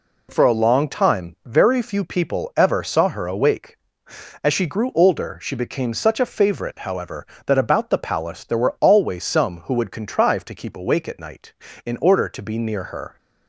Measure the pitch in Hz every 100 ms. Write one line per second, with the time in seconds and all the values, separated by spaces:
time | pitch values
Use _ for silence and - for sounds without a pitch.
0 | _ _ _ - 135 113 113 127 147 -
1 | 190 104 87 - 123 123 208 254 - 202
2 | 190 180 170 92 80 - 175 101 85 156
3 | 180 110 90 98 139 101 - _ _ _
4 | - - - - 147 147 170 190 254 -
5 | 190 151 85 82 - 117 120 - 123 113
6 | 220 220 247 - 208 147 87 - 104 92
7 | 87 76 - - - 131 117 170 233 -
8 | - 85 82 87 - 117 123 - 160 208
9 | 123 90 - 160 117 87 - 123 110 -
10 | 104 - 220 104 - 104 110 95 92 165
11 | - - 78 71 - _ - - - 120
12 | 175 180 98 - 104 113 113 104 87 80
13 | 69 _ _ _